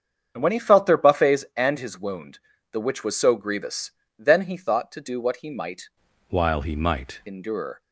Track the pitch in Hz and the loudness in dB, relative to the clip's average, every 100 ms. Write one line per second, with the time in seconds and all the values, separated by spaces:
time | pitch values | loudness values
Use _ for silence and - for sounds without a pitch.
0 | _ _ _ 123 151 226 - 196 196 156 | _ _ _ -4 -2 -2 6 6 6 6
1 | 143 143 147 139 - - 131 143 123 90 | 6 6 4 2 -2 -2 -2 -2 -10 -10
2 | 101 92 71 - _ _ _ 113 113 131 | -8 -8 -12 -20 _ _ _ -6 -4 -4
3 | 110 - 131 113 101 104 67 - - _ | -6 2 2 2 -4 -6 -6 -12 -14 _
4 | _ _ 110 175 185 185 - 110 - - | _ _ 2 2 2 -8 -2 -4 -4 -16
5 | 135 123 120 123 151 123 85 92 - _ | -8 -4 -2 -4 -10 -10 -10 -12 -20 _
6 | _ _ _ 90 82 78 73 76 82 73 | _ _ _ 0 0 -2 -4 -2 -2 -2
7 | 64 - - 95 92 104 69 58 _ | -6 -18 -16 -12 -8 -8 -8 -14 _